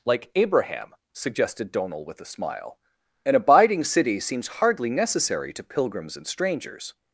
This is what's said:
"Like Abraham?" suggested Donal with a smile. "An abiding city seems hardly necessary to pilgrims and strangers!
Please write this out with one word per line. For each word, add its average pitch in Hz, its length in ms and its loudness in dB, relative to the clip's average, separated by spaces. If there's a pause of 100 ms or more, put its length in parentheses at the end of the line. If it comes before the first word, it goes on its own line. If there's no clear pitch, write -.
"Like 120 300 0
Abraham?" 175 600 0 (180)
suggested 117 580 -4
Donal 87 340 -4
with 78 140 -14
a - 120 -18
smile. - 480 -10 (440)
"An 135 120 2
abiding 165 480 8
city 123 360 0
seems - 380 -8
hardly 180 320 0
necessary 120 640 -2
to - 100 -12
pilgrims 98 540 -6
and 73 100 -16
strangers! - 680 -6 (200)